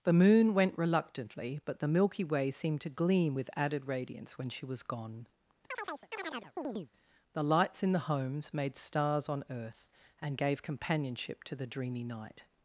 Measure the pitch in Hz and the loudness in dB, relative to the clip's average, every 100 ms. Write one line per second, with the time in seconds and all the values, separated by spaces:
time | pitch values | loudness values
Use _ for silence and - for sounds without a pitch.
0 | - 170 190 220 220 196 190 - 170 165 | 6 8 10 10 8 6 2 2 2 2
1 | - - 110 - 120 147 - 131 151 165 | 0 -8 -8 -6 -6 -6 -6 -2 2 4
2 | 202 - 165 147 135 - 160 151 170 135 | 4 2 0 0 0 -2 -2 -2 -4 -2
3 | 170 190 160 135 127 - 143 143 131 131 | 2 4 4 0 -4 -2 -2 -2 -2 -4
4 | 127 - - - 127 - 131 127 - 120 | -6 -10 -12 -8 -8 -8 -8 -8 -6 -8
5 | 110 113 120 _ _ _ _ - 403 302 | -8 -12 -16 _ _ _ _ -10 -8 -10
6 | - 415 349 254 190 349 277 208 147 _ | -10 -10 -8 -10 -10 -8 -6 -8 -10 _
7 | _ _ _ 160 147 156 190 - 190 185 | _ _ _ -4 2 4 2 0 0 0
8 | - 143 131 143 - 151 139 - - 151 | 0 -2 -2 -6 -6 -4 -4 -6 -6 0
9 | 147 147 143 143 - 127 110 - _ _ | 0 0 -2 -6 -6 -8 -10 -14 _ _
10 | - _ 151 135 143 143 - 143 - 160 | -20 _ -8 -2 0 0 -4 -8 -2 -2
11 | 135 120 - - - 131 127 139 127 123 | -2 -6 -8 -10 -10 -8 -8 -6 -6 -6
12 | 120 113 110 - - _ | -8 -10 -12 -18 -20 _